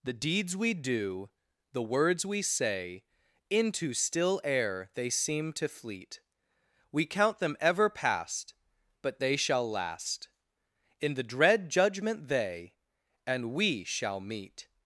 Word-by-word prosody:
The 125 -2 -4
deeds 175 - 0
we 230 +2 +2
do, 105 - -3 0.4
the 125 -3 -2
words 155 - +2
we 205 +1 -2
say, 95 - -1 0.5
Into 205 - +1
still 180 +9 +2
air 100 -9 0
they 125 0 -3
seem 155 +4 0
to 155 +1 -2
fleet, 105 -9 -13 0.7
We 155 +3 +1
count 205 +6 +2
them 170 -7 -1
ever 180 +7 +5
past; 210 - -2 0.5
But - - -4
they 135 +1 +2
shall 125 -4 +2
last, 110 - -4 0.7
In 150 -1 0
the 130 -1 -3
dread 160 - +5
judgment 195 - +1
they 85 0 -2 0.5
And 125 -2 -2
we 175 - +2
shall 95 +2 -3
meet. 100 0 -11
145 Hz, 135 wpm, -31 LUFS, 115-185 Hz, 0.7 s, ever